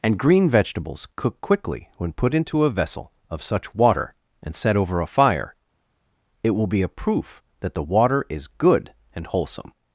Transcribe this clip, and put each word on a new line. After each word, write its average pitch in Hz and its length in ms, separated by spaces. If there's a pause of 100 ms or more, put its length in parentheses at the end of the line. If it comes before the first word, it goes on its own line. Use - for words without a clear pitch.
And 110 140
green 175 320
vegetables 85 640
cook - 260
quickly - 560
when 87 160
put 123 200
into 156 300
a 151 60
vessel - 420 (180)
of 82 140
such - 320
water 107 400 (260)
and 82 140
set 107 200
over 92 240
a 85 80
fire, 104 480 (880)
it 113 60
will 104 180
be 95 140
a 90 60
proof - 540 (180)
that 92 140
the 80 80
water 113 480
is 73 180
good - 460 (220)
and 85 120
wholesome. - 460 (220)